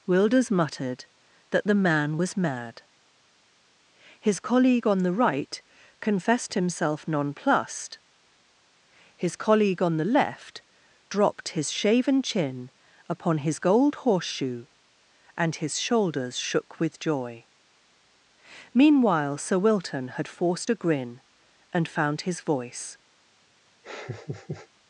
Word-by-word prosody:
Wilders 215 +7 +4
muttered 145 - -2 0.5
that - - 0
the 210 - +4
man 155 -6 +2
was 180 +5 -2
mad; 125 -10 -4 1.4
his 205 -4 +1
colleague 250 +1 +3
on 200 -2 +3
the 180 -1 +1
right 245 - 0 0.4
confessed 225 +4 0
himself 175 -5 -2
nonplussed; 145 - -1 1.2
his 180 -2 -3
colleague 210 -4 +3
on 170 -3 +1
the 155 +2 -1
left 275 +7 0 0.5
dropped 200 0 0
his 155 -5 -3
shaven 255 +5 +3
chin 135 - -3 0.4
upon 170 -1 -1
his 150 0 -3
gold 235 - +3
horseshoe, 140 - -1 0.7
and 165 -3 0
his 155 -4 -3
shoulders 155 - 0
shook - - -3
with 160 -2 -3
joy. 125 -7 -4 1.3
Meanwhile 225 - +5
Sir 190 +5 0
Wilton 175 -11 0
had 155 - -4
forced 175 +5 -2
a 235 - +3
grin 135 - -3 0.5
and 175 -2 0
found 150 -2 -2
his 180 -3 -5
voice. 125 -6 -5
175 Hz, 110 wpm, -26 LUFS, 150-210 Hz, 1.4 s, Meanwhile